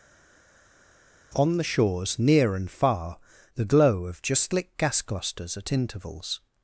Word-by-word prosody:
On 160 +5 +2
the 165 - 0
shores, 100 - 0
near 130 -4 +5
and 95 -1 -6
far, 100 -12 -1 0.4
the 115 - -3
glow 125 -8 +4
of 90 -2 -11
just 135 +5 +1
lit 185 0 -3
gas 155 -6 +2
clusters 90 -3 -6
at 100 +7 -9
intervals. 120 -7 -5
115 Hz, 135 wpm, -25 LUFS, 95-145 Hz, 0.4 s, near